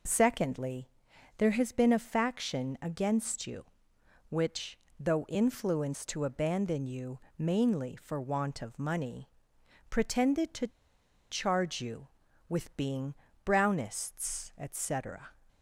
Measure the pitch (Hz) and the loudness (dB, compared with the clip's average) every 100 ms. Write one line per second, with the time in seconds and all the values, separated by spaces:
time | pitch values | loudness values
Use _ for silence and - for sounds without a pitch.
0 | - - 226 240 139 127 131 127 131 _ | -2 4 4 4 -4 -2 -6 -6 -12 _
1 | _ - - - 214 214 247 - 240 226 | _ -20 -20 2 2 4 0 4 6 6
2 | - 226 240 247 - 262 262 269 170 165 | 2 0 0 -2 -4 -2 -2 -4 -6 -2
3 | 196 220 - - - 110 - _ _ _ | 2 2 0 -8 -8 -10 -14 _ _ _
4 | _ - - 156 165 - - - _ - | _ -20 -4 0 0 -2 -10 -14 _ -6
5 | 147 160 - 185 240 - 202 160 143 143 | 0 2 2 2 2 2 0 2 0 -4
6 | - 160 143 127 156 185 196 151 131 127 | -6 -2 -2 0 0 2 0 0 -2 -4
7 | 127 127 - - 160 190 240 175 127 - | -6 -10 -14 -2 0 4 4 2 -2 -8
8 | - 151 127 143 143 - 117 - 143 170 | -6 -6 -2 -2 -2 -4 -10 -4 -2 -2
9 | 127 123 135 _ _ _ _ - - - | -2 -8 -14 _ _ _ _ -20 -2 0
10 | 220 247 262 285 320 - 240 _ _ _ | 2 4 4 2 -2 -2 -6 _ _ _
11 | _ _ _ - 202 185 180 - 120 110 | _ _ _ -4 2 2 0 -4 -6 -8
12 | 139 _ _ _ _ 170 - - 139 135 | -14 _ _ _ _ -4 -4 -4 -2 -2
13 | 135 - - _ - 196 202 180 107 - | -4 -8 -20 _ 2 4 4 2 -2 -6
14 | - - - - - - 139 - - 135 | -8 -8 -6 -6 -10 -12 -10 -8 -4 -4
15 | 117 90 - - _ _ | -4 -12 -16 -20 _ _